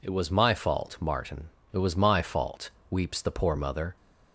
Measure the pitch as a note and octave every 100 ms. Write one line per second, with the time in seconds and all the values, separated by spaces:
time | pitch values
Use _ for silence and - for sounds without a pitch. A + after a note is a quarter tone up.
0 | F#2+ F#2+ E2 F#2+ A#2 A2 F2 D2 - -
1 | D#2 C2+ - D2 D#2+ _ _ F#2+ F#2+ F2
2 | G#2 G2 E2 D#2+ B1 - - _ _ F#2
3 | F2 - - - F2+ D2+ C#2+ C#2 E2+ -
4 | _ _ _